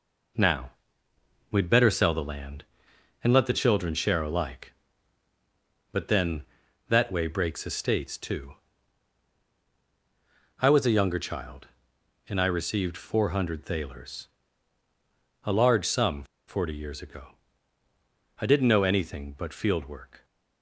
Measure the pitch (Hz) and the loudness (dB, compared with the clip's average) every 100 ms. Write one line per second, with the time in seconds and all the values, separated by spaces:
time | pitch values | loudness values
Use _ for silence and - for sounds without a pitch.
0 | _ _ _ - 95 71 64 _ _ _ | _ _ _ 2 2 2 -6 _ _ _
1 | _ _ _ _ _ 104 85 120 120 - | _ _ _ _ _ -2 4 4 4 4
2 | 92 78 76 73 69 69 - _ _ _ | 2 2 -4 -8 -10 -12 -16 _ _ _
3 | _ _ 120 131 123 113 123 104 85 78 | _ _ 2 4 2 0 2 2 0 -2
4 | - 87 78 87 71 65 - _ _ _ | 0 0 0 -2 -4 -10 -20 _ _ _
5 | _ _ _ _ _ _ _ _ _ 98 | _ _ _ _ _ _ _ _ _ -6
6 | 98 104 87 78 - _ _ _ _ 113 | 0 2 2 -4 -10 _ _ _ _ 2
7 | - 90 82 85 87 - 87 - - 101 | 2 -2 -2 -2 -2 -4 -8 -6 -2 -2
8 | - - - 87 67 - _ _ _ _ | -4 -12 -6 -6 -6 -20 _ _ _ _
9 | _ _ _ _ _ _ _ _ _ _ | _ _ _ _ _ _ _ _ _ _
10 | _ _ _ _ _ _ 135 147 123 107 | _ _ _ _ _ _ 4 4 4 4
11 | 98 85 - 69 67 67 - _ _ _ | 2 0 -4 -8 -8 -16 -20 _ _ _
12 | _ _ - 98 92 87 - 107 92 82 | _ _ -6 0 0 0 -2 -2 -2 -6
13 | - 110 101 95 87 80 - 82 71 65 | -2 0 0 0 -2 -4 -4 -6 -6 -10
14 | - - - _ _ _ _ _ _ _ | -14 -16 -18 _ _ _ _ _ _ _
15 | _ _ _ _ - 101 127 113 90 - | _ _ _ _ -2 2 4 4 0 0
16 | 107 73 71 _ _ 101 82 76 73 71 | 0 -2 -12 _ _ -4 -4 -6 -10 -10
17 | 73 71 71 _ _ _ _ _ _ _ | -14 -16 -18 _ _ _ _ _ _ _
18 | _ _ _ - 107 143 123 107 95 98 | _ _ _ -8 2 4 6 6 4 2
19 | 80 73 71 71 78 - 107 87 69 69 | -2 -8 -10 -8 -10 -4 0 0 -4 -14
20 | - - _ _ _ _ | -16 -20 _ _ _ _